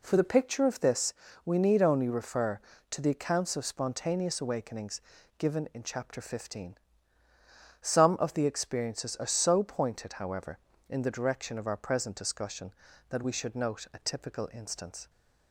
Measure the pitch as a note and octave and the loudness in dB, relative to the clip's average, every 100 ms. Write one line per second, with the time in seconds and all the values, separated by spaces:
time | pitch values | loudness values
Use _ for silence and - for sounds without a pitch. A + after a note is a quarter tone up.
0 | - F#3+ - B3+ C4 - C4+ - C#3 A#2 | 4 2 6 4 4 2 2 4 2 4
1 | - - - - - F3 G3 G#3+ F3+ C#3 | -2 -6 -20 -12 0 4 6 6 6 6
2 | B2 A#2+ - C3 A2+ G2+ - - _ - | 2 -2 -2 0 0 -2 -10 -20 _ 0
3 | D3 C#3 - F3 F3+ D3+ - - C3 B2 | 0 0 0 0 0 -4 -6 -2 -2 -2
4 | E3 F3+ F3+ - B2 A#2+ - A2+ G#2 - | -2 0 -2 -2 -2 -4 -4 -8 -8 -10
5 | _ - - _ D#3 D#3 D3+ A#2+ A#2 C3 | _ -20 -20 _ -2 0 -6 -8 -8 -8
6 | - - - A#2 - G#2+ F2+ - _ _ | -8 -12 -8 -8 -8 -10 -10 -12 _ _
7 | _ _ _ _ _ - - _ - E3 | _ _ _ _ _ -20 -20 _ 2 8
8 | D#3+ E3 D#3+ - C#3+ - - B2 A#2 A2 | 8 6 0 2 0 0 -4 -2 -2 -4
9 | A#2+ - A2 - - F3+ G#3 - C3 A2 | -8 -6 -2 2 4 4 2 -2 -2 -2
10 | - - F#2+ F#2+ - F2+ _ _ _ C3+ | -12 -8 -4 -4 -6 -14 _ _ _ -2
11 | B2+ A#2+ B2+ C3 - A2+ G#2+ G#2 - B2+ | -2 0 -2 -2 -6 -6 -4 -4 -2 -2
12 | A2+ G2+ - - G2+ - F#2 _ - - | -2 -6 -6 -6 -8 -8 -12 _ -20 -20
13 | _ B2 B2+ - B2 B2 A#2+ G#2+ - - | _ -4 -4 -4 -6 -4 -4 -4 -12 -8
14 | - C#3 - - G#2+ A#2 A2 - F2 - | -8 -6 -8 -8 -8 -8 -10 -10 -10 -14
15 | - _ _ _ _ | -18 _ _ _ _